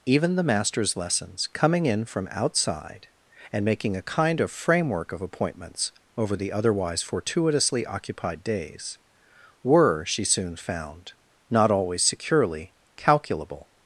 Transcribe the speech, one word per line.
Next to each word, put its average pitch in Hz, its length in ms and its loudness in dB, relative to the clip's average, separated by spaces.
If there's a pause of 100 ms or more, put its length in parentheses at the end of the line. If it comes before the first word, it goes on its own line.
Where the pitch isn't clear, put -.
Even 151 300 2
the 180 80 0
masters' 107 520 0
lessons, 87 520 -4
coming 170 380 2
in 110 200 2
from 95 260 -4
outside - 760 -4 (420)
and 104 140 -2
making 107 300 0
a 95 60 -4
kind 160 380 0
of 98 120 0
framework 151 600 0
of 87 100 -8
appointments - 720 -6 (260)
over 104 180 0
the 98 160 -4
otherwise 98 500 2
fortuitously 147 840 0
occupied 92 580 -8
days, - 540 -6 (680)
were, 123 420 6
she - 180 -4
soon 90 320 -2
found, 80 580 -10 (360)
not 110 220 6
always 90 320 2
securely 87 720 0 (220)
calculable. 78 760 -2 (140)